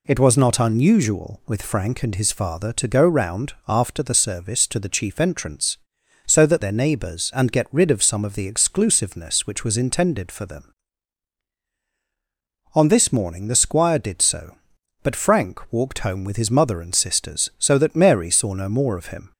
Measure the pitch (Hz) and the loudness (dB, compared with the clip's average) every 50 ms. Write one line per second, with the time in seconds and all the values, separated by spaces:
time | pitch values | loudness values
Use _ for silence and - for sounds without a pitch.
0 | _ - 143 107 131 131 113 139 131 123 - - 117 113 110 113 135 185 233 214 | _ -2 2 4 4 4 6 6 4 4 2 2 0 0 2 2 4 4 4 4
1 | 135 107 104 85 82 - 104 - _ - 110 98 - - - 104 95 110 - - | 2 0 -2 -4 -8 -12 -14 -14 _ -8 -8 -6 -6 -4 -4 -2 -2 -4 -4 -4
2 | - 113 95 95 107 - - - 104 87 82 82 101 110 117 - - 110 - 131 | -4 -4 -4 -2 -2 -4 -2 -2 -6 -6 -4 -6 -8 -6 -6 -4 -4 0 4 4
3 | 160 180 165 139 104 85 85 98 135 147 - - _ - 104 117 123 - - - | 4 4 4 2 -2 -2 -4 -6 -8 -8 -10 -12 _ -2 0 0 0 0 -4 -8
4 | 143 - 123 - - 110 92 87 92 98 117 - - - - 113 101 98 - - | -4 0 0 0 0 0 -4 -8 -8 -6 -2 -2 -2 -2 -2 -6 -6 -4 -4 -4
5 | 113 101 - - 160 185 165 - - 85 73 - - - - _ _ _ _ _ | -4 -4 -2 0 -2 0 -2 -4 -8 -10 -8 -6 -6 -6 -6 _ _ _ _ _
6 | _ _ _ _ _ - - 156 156 151 170 - 107 98 101 113 131 156 151 107 | _ _ _ _ _ 4 6 6 8 6 4 2 0 -2 0 0 0 0 0 -2
7 | - 85 82 82 - - - 131 131 117 - 127 107 - - 147 190 165 127 98 | -4 -10 -8 -8 -8 -6 0 0 0 2 2 -2 -2 0 0 2 2 2 2 2
8 | - - - 104 104 101 98 - 98 95 110 - - - - 190 214 226 - - | 2 0 0 -2 -6 -6 -6 -6 -8 -6 -2 -2 -2 0 0 0 2 4 2 2
9 | - 95 - 87 82 - - - - - 101 - - 117 104 117 127 127 - - | 0 -2 -8 -14 -10 -4 -4 -4 -4 -4 -8 -4 -4 -2 -2 0 -2 -2 0 0
10 | 175 180 143 104 90 - - - 104 90 76 73 - _ _ _ _ _ _ _ | 0 0 0 -4 -8 -10 -12 -12 -12 -12 -12 -16 -18 _ _ _ _ _ _ _
11 | _ _ _ _ _ _ _ _ _ _ _ _ _ _ _ _ _ _ _ _ | _ _ _ _ _ _ _ _ _ _ _ _ _ _ _ _ _ _ _ _
12 | _ _ _ _ _ _ _ _ _ _ _ _ _ _ _ 156 156 151 208 - | _ _ _ _ _ _ _ _ _ _ _ _ _ _ _ 4 4 6 6 4
13 | - - - 117 95 85 85 90 101 110 123 - - - - 156 170 170 165 139 | 4 2 0 -2 -2 -4 -8 -8 -6 -2 0 0 0 2 2 2 2 2 2 0
14 | - 107 90 - - - - - - - - _ _ _ _ _ _ _ _ _ | -2 -6 -4 -2 -2 -2 -2 -4 -12 -16 -20 _ _ _ _ _ _ _ _ _
15 | _ 143 - - - - 208 208 120 92 85 - - - - 117 131 131 - - | _ -4 -4 0 2 2 2 2 2 -4 -8 -16 -12 -6 -4 -4 -4 -4 -6 -4
16 | - 101 95 98 95 101 104 110 113 104 120 139 160 127 98 85 85 87 90 - | -4 -4 -4 -4 -6 -6 -4 -4 -2 2 2 2 2 2 0 -6 -6 -4 -2 -2
17 | - 90 - - - - 73 - - - _ _ - - 143 135 151 156 - 160 | -2 0 -2 -4 -4 -6 -6 -6 -6 -6 _ _ 2 2 4 4 2 0 4 6
18 | 180 196 143 98 82 85 - - - 104 95 95 95 98 107 127 143 127 101 87 | 6 6 6 4 0 0 -2 -2 -2 -2 -6 -6 -4 -2 -2 0 0 0 -2 -4
19 | - - - - - - _ | -6 -10 -14 -14 -16 -18 _